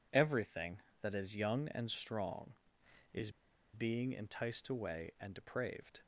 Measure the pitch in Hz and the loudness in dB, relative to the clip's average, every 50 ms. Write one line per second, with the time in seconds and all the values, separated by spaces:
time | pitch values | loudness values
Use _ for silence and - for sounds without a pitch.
0 | _ - - 135 156 151 147 117 101 - - - 82 87 90 - - - - - | _ 6 8 8 8 8 6 2 2 2 -2 -4 -4 -4 -4 -8 -12 -20 -12 -2
1 | - 104 98 101 98 92 101 104 107 104 117 135 147 156 - - 117 113 - - | -2 0 0 0 -2 -2 0 2 2 2 2 2 0 -2 -2 -2 0 0 -2 -2
2 | - - 113 107 98 87 - - - - - - _ - _ _ - - - - | -2 -2 0 0 0 0 -2 -4 -8 -12 -16 -20 _ -20 _ _ -20 -20 -20 -20
3 | - - - - 110 107 - _ _ _ _ _ _ _ - 107 117 113 113 120 | -20 -6 -4 -2 -2 -2 -6 _ _ _ _ _ _ _ -4 -2 0 2 2 2
4 | 123 131 127 - 110 104 - - 120 117 113 - - - 135 120 104 87 80 82 | 2 0 0 -2 -6 -6 -2 -2 -2 -2 -2 -4 -4 -4 -4 -2 -2 -2 -2 -4
5 | 82 - - - - 101 92 101 - - - 123 123 101 - - - - - - | -6 -8 -8 -10 -10 -10 -10 -10 -14 -4 -2 -2 0 0 -4 -8 -12 -14 -20 -18
6 | - | -18